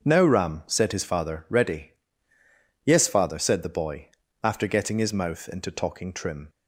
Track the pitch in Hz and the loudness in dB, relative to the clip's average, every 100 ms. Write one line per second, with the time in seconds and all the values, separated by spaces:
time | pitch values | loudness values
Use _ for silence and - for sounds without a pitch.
0 | 143 165 175 113 87 78 - - 107 98 | 4 6 6 4 2 -6 -6 0 0 0
1 | - 90 78 80 - 117 117 78 76 _ | -2 -4 -2 -8 0 0 0 -4 -10 _
2 | _ _ _ _ _ _ _ _ - 160 | _ _ _ _ _ _ _ _ 2 4
3 | - 104 85 80 - 98 87 90 78 73 | 4 2 0 -2 0 0 -2 -6 -6 -8
4 | - _ _ _ - - 104 104 - 110 | -14 _ _ _ -4 -2 0 0 0 -2
5 | 110 101 87 85 - 92 95 - 87 - | -2 -2 -4 -6 -10 -10 -10 -6 -6 -6
6 | 90 90 90 73 76 _ | -12 -8 -8 -8 -14 _